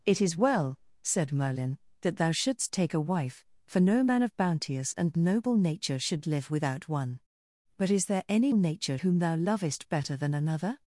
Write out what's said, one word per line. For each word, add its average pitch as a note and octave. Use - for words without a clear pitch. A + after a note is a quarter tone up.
"It G3
is F3
well," F#3
said D3+
Merlin, C3+
"that F3
thou E3
shouldst -
take E3+
a E3
wife, D3+
for -
no G3+
man B3
of A#3
bounteous D3
and E3+
noble G3+
nature D#3+
should D3+
live D3
without D3+
one; C3
but F#3+
is G3
there F#3+
any A#3
nature D#3+
whom F3
thou E3+
lovest F3+
better C#3+
than D3
another?" D#3+